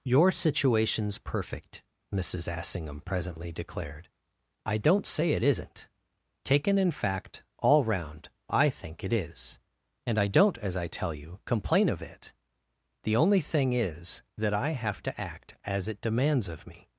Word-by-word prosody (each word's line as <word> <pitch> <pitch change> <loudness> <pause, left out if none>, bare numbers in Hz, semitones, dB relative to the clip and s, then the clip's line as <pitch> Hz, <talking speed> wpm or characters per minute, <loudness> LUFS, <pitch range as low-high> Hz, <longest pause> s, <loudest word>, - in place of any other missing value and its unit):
"Your 140 +9 +6
situation's 110 - +2
perfect," - - -6 0.3
Missus 90 -3 -3
Assingham 80 -3 -4
presently 90 -2 -4
declared. 80 -1 -8 0.6
"I 110 0 0
don't 180 - +4
say 155 0 +2
it - - 0
isn't. 140 -1 0 0.6
Taken, 145 +9 +4
in 190 -2 +4
fact, 95 - -3 0.2
all 145 0 +6
round, 80 -9 -3 0.2
I - - +4
think 80 +1 -12
it 95 - -2
is. 95 -9 -3 0.4
And 115 -3 -1
I 100 - +4
don't, 190 - +5
as 100 -5 -4
I 85 -2 -2
tell 85 0 -1
you, 80 +6 -11
complain 115 -5 +3
of - - -3
it. - - -9 0.7
The 110 0 +1
only 190 - +5
thing 135 -4 +1
is 85 -8 -2 0.2
that 105 -1 +1
I 135 +9 +1
have 115 -9 -3
to - - -5
act - - -8
as 100 -2 -2
it 110 -2 -5
demands 120 0 +2
of 80 -2 -9
me." - - -17
105 Hz, 160 wpm, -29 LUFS, 85-135 Hz, 0.7 s, Your